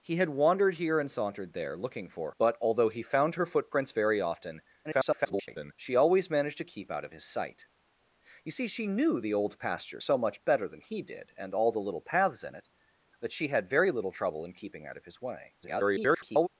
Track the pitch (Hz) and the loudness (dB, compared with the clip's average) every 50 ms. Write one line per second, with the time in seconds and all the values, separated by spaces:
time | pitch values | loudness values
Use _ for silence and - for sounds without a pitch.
0 | _ - 165 170 185 156 139 135 147 165 185 196 202 190 180 160 175 160 160 156 | _ -4 0 0 0 0 2 4 4 4 6 6 4 2 2 0 0 2 2 2
1 | 143 135 - 127 107 101 101 101 95 87 - 90 80 69 73 85 101 131 - 117 | 0 0 -2 -2 -2 -2 -2 -6 -10 -8 -6 -4 -4 -4 -4 -4 -6 -6 -6 -8
2 | 95 82 - 87 80 73 - _ 113 117 117 - - 110 113 117 117 107 - 117 | -10 -10 -8 -6 -6 -6 2 _ 4 4 4 4 0 2 4 4 4 4 2 -2
3 | 113 - - 135 147 160 - 170 175 165 - 151 135 _ - 143 135 - - 113 | -4 0 2 2 2 2 2 -2 -4 2 2 0 0 _ -2 -2 -2 0 0 2
4 | 107 107 110 104 92 85 82 - - 87 80 78 _ _ _ _ _ 151 151 135 | 2 4 4 2 2 0 -2 -4 -8 -12 -12 -12 _ _ _ _ _ -2 0 0
5 | - - - - - - 180 196 - - - - 73 147 - - - - 123 123 | 2 2 0 0 0 -2 -2 -4 -4 -6 -10 -10 -12 -12 -14 -14 -6 2 4 6
6 | 143 165 185 190 175 170 156 147 143 147 143 - 151 - - 104 92 - 82 73 | 6 6 6 4 2 2 0 0 0 0 -4 -8 -12 -10 -10 -12 -10 -6 -6 -6
7 | 71 73 80 80 - - - 117 90 69 - - - _ _ _ _ _ _ _ | -6 -8 -12 -10 -8 -6 -4 -4 -4 -6 -8 -16 -20 _ _ _ _ _ _ _
8 | _ _ _ _ _ - - - _ 156 - - 254 208 - - 220 202 196 214 | _ _ _ _ _ -20 -20 -16 _ -8 -4 -4 -2 -2 -2 -2 -2 -2 0 2
9 | 302 330 214 127 104 107 104 101 104 101 - _ - 110 90 85 - - - - | 2 2 2 0 0 0 2 2 2 0 -2 _ -4 -4 -4 -4 -6 -10 -8 -6
10 | - - 143 127 117 107 - - _ 170 147 110 101 85 76 78 - - 220 208 | 0 2 2 2 2 -2 -2 -2 _ 0 2 2 0 -6 -8 -14 -14 -10 -10 -10
11 | 147 - - 95 - _ _ - 98 95 98 98 113 117 104 110 98 101 90 78 | -8 -10 -12 -14 -14 _ _ -12 -10 -4 0 2 2 2 2 2 -2 -2 -4 -6
12 | - - 156 180 196 180 127 - - 69 - 104 _ _ _ _ _ _ _ _ | -6 -2 0 2 2 2 0 -4 -12 -12 -12 -14 _ _ _ _ _ _ _ _
13 | _ _ _ _ 120 113 - - 156 135 139 113 95 90 135 147 185 196 143 117 | _ _ _ _ -6 -4 -2 -2 -2 0 0 0 0 2 2 4 4 4 2 0
14 | 95 95 - - 107 90 78 78 82 87 92 - 110 98 - 80 76 69 64 69 | -4 -4 -4 -2 -4 -2 -2 -4 -8 -10 -10 -12 -14 -12 -12 -12 -14 -14 -14 -16
15 | _ 90 - - 120 127 104 69 - - _ _ - - - - 98 101 101 104 | _ -18 -16 -10 -10 -10 -10 -10 -14 -20 _ _ -12 -6 -2 0 2 2 2 2
16 | 110 131 160 - - - 110 147 170 185 _ | 4 2 2 2 -2 0 2 2 2 2 _